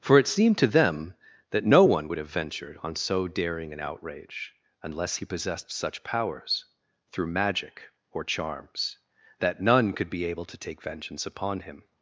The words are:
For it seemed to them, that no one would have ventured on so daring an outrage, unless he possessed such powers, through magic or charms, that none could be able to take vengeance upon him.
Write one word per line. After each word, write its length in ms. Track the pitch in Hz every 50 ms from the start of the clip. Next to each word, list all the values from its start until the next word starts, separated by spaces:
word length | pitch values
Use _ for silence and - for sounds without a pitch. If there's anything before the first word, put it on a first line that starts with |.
For 160 | - - 139
it 100 | 143 139
seemed 300 | - - 196 220 233 208
to 100 | - -
them, 460 | 110 110 160 147 92 78 76 78 87 - _ _ - _ _ _ _
that 140 | - 107 107
no 180 | 107 135 170
one 280 | 196 151 101 78 76
would 100 | 78 85
have 100 | 80 76
ventured 500 | 76 - 87 80 76 - - 71 73 76 - -
on 100 | 82 80
so 320 | - - - 98 92 92
daring 460 | 90 85 - 87 85 85 82 82 78
an 80 | 76 73
outrage, 760 | 73 73 76 - - 80 73 73 - - - - - - _ _ _ _ _ _ -
unless 320 | 80 78 78 87 87 -
he 100 | - -
possessed 460 | - 92 85 - 95 85 82 - -
such 320 | - - - 78 - - _
powers, 600 | - - 117 113 95 76 - - - - - - _ _ _ _ _ _ _ _ _
through 180 | - - 87
magic 560 | 82 85 92 101 101 92 - - - _ - - - _ _ _ _
or 120 | _ 82 78
charms, 760 | - - - 80 78 76 62 - _ _ - - - - _ _ _ _ _ _ _ _ _
that 220 | - 90 90 -
none 320 | 92 113 123 131 117 101 92
could 160 | - 92 85
be 160 | - 87 87
able 200 | 85 85 82 87
to 120 | - -
take 240 | - - 85 80 _
vengeance 440 | - 78 78 80 - - 73 76 -
upon 360 | - _ - 95 101 98 92
him. 220 | 85 85 73 71 _ _ _ _